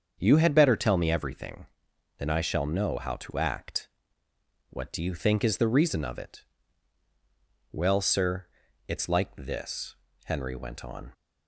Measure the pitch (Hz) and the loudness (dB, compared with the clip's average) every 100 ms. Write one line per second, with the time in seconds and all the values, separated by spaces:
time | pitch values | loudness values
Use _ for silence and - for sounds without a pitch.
0 | _ _ 95 156 165 147 139 107 110 92 | _ _ 4 6 6 6 6 4 4 4
1 | 82 82 69 67 52 - - _ _ _ | 4 2 -2 -8 -12 -12 -18 _ _ _
2 | _ _ 76 80 80 82 71 85 101 62 | _ _ -2 0 0 -2 0 -2 -2 -4
3 | - 60 - 69 78 52 - - - _ | -6 -8 -6 -2 -2 -4 -8 -12 -12 _
4 | _ _ _ _ _ _ _ - 65 - | _ _ _ _ _ _ _ -10 -8 -4
5 | 87 85 107 107 117 98 113 127 165 80 | -4 0 2 4 2 0 2 4 2 0
6 | 65 64 50 - _ _ _ _ _ _ | -4 -6 -12 -16 _ _ _ _ _ _
7 | _ _ _ _ _ _ _ - 90 98 | _ _ _ _ _ _ _ -2 0 2
8 | - - 92 92 - _ _ _ - 82 | 2 0 0 -2 -8 _ _ _ -8 -6
9 | - 87 101 - 67 65 - - - - | 0 0 0 -8 -6 -6 -6 -10 -10 -16
10 | _ _ - 76 65 64 62 58 62 50 | _ _ -6 -4 -4 -6 -10 -10 -10 -10
11 | 58 - _ _ | -12 -18 _ _